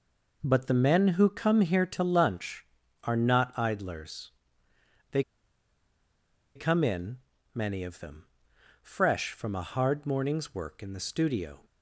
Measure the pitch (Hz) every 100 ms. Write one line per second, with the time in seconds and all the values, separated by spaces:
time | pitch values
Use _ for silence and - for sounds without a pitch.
0 | _ _ _ _ 139 127 127 123 131 175
1 | 196 175 202 - 214 220 175 185 185 -
2 | 180 175 147 90 - - _ _ _ _
3 | - 117 120 127 123 - 117 104 95 80
4 | 78 - - _ _ _ _ _ _ _
5 | _ 135 139 _ _ _ _ _ _ _
6 | _ _ _ _ _ - 165 170 139 87
7 | 92 127 _ _ _ 120 104 98 90 -
8 | 80 76 _ _ _ _ _ _ - -
9 | 180 101 - - 113 95 87 131 131 147
10 | 147 135 135 156 147 95 78 - 98 95
11 | - - 160 117 78 69 _ _